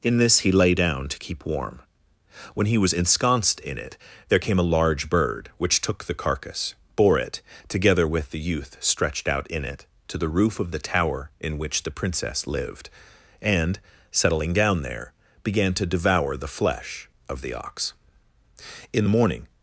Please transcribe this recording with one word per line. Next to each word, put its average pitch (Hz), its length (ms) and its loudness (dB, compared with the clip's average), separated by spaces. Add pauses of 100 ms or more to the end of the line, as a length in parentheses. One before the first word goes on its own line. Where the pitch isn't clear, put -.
In 120 140 2
this 117 220 6
he 98 120 2
lay 92 220 6
down 76 360 0
to - 100 -8
keep - 260 -12
warm. 67 360 -6 (720)
When 107 120 2
he 113 100 2
was 95 160 4
ensconced 104 640 2
in 69 180 -8
it, 60 200 -12 (320)
there 95 100 4
came 98 180 0
a 87 160 4
large 80 360 2
bird, 73 480 -2
which - 240 0
took - 240 -6
the - 100 -6
carcass, - 580 -6 (220)
bore 98 240 6
it, - 220 -6 (260)
together 90 400 4
with 78 240 -2
the 80 80 -6
youth 78 400 -4
stretched - 480 -2
out 69 240 -2
in 78 120 -4
it, 69 220 -10 (220)
to - 100 -8
the 82 120 -2
roof 101 300 2
of 87 120 -2
the 78 80 -6
tower 73 500 -2 (100)
in 78 200 -6
which 76 240 -4
the - 80 -6
princess - 560 -4
lived, 67 420 -6 (520)
and, 92 380 0 (320)
settling 82 420 2
down 101 280 2
there, 60 320 -8 (300)
began 98 320 2
to 104 100 -2
devour 87 500 2
the 65 120 -8
flesh - 640 -4 (200)
of 65 120 -6
the 65 120 -8
ox. - 400 -8 (1000)
In 110 140 2
the 101 60 4
morning 101 400 2 (140)